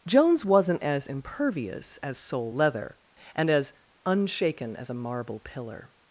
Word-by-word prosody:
Jones 305 Hz, -, +7 dB
wasn't 195 Hz, -3 st, +5 dB
as 140 Hz, -2 st, -1 dB
impervious 135 Hz, -, -5 dB
as 135 Hz, -3 st, -7 dB
sole 120 Hz, -5 st, -4 dB
leather, 150 Hz, +2 st, +1 dB, 0.4 s
and 160 Hz, 0 st, +2 dB
as 145 Hz, -2 st, +3 dB, 0.3 s
unshaken 185 Hz, -, 0 dB
as 125 Hz, -, -11 dB
a -, -, -5 dB
marble 120 Hz, -2 st, -6 dB
pillar. 115 Hz, -1 st, -12 dB
140 Hz, 140 wpm, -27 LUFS, 125-185 Hz, 0.4 s, Jones